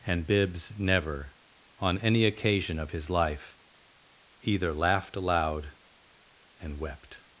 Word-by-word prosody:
And 85 -3 -1
Bibbs 100 -4 +1
never, 80 -8 0 0.5
on 90 -1 +1
any 115 +1 +4
occasion 100 -5 +1
of 80 0 -7
his 80 -3 -7
life, 85 -4 -1 0.8
either 95 -6 0
laughed 85 +5 +1
aloud 80 -5 0 0.9
and 75 -2 -10
wept. 80 -2 -11
90 Hz, 115 wpm, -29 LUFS, 80-100 Hz, 0.9 s, any